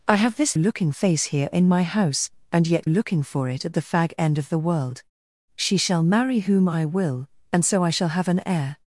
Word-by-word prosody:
I 215 Hz, -, +6 dB
have 220 Hz, +2 st, +2 dB
this 300 Hz, +2 st, +1 dB
looking 175 Hz, 0 st, 0 dB
face 160 Hz, 0 st, +1 dB
here 145 Hz, -1 st, -2 dB
in 180 Hz, +1 st, +4 dB
my 180 Hz, 0 st, +4 dB
house, 175 Hz, -6 st, 0 dB, 0.2 s
and 170 Hz, -1 st, +3 dB
yet 165 Hz, -1 st, 0 dB
looking 170 Hz, 0 st, 0 dB
for 135 Hz, -1 st, -4 dB
it 130 Hz, +2 st, -5 dB
at 165 Hz, -, -7 dB
the 170 Hz, -, 0 dB
fag 165 Hz, +1 st, -1 dB
end 155 Hz, -2 st, +1 dB
of 140 Hz, -2 st, -5 dB
the 165 Hz, -, 0 dB
world. 155 Hz, -6 st, -3 dB, 0.5 s
She 195 Hz, -, +1 dB
shall 170 Hz, 0 st, +2 dB
marry 230 Hz, +8 st, +2 dB
whom 195 Hz, -2 st, +2 dB
I 165 Hz, -2 st, -1 dB
will, 150 Hz, -6 st, -3 dB, 0.2 s
and 175 Hz, -2 st, +2 dB
so 190 Hz, +2 st, +3 dB
I 170 Hz, -, +1 dB
shall 170 Hz, +1 st, 0 dB
have 185 Hz, +3 st, -2 dB
an 180 Hz, +1 st, +1 dB
heir." 145 Hz, -7 st, -3 dB
170 Hz, 230 wpm, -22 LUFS, 155-190 Hz, 0.5 s, I